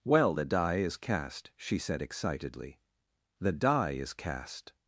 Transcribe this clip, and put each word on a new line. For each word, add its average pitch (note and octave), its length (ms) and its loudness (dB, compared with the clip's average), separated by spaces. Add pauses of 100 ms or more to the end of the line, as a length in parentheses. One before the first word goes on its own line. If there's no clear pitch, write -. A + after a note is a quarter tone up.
Well, C3+ 300 6
the D2+ 140 0
die F2 320 2
is F#2 200 0
cast," - 600 -4
she - 220 -4
said D#2 220 -4
excitedly; C#2 800 -6 (600)
"the F#2 120 2
die B2 380 2
is C2+ 220 -4
cast." - 600 -8 (140)